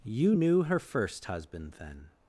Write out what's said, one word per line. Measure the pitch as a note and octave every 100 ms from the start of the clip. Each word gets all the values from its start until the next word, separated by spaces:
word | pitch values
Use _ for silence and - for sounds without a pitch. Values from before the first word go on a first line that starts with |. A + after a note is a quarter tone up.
"You | G#2 A2+ F#3
knew | G#3 E3 F3
her | D#3+ F3
first | - C3+ G2 -
husband, | - F2 D#2 E2+ D#2 -
then | D#2 C#2+ D2+ _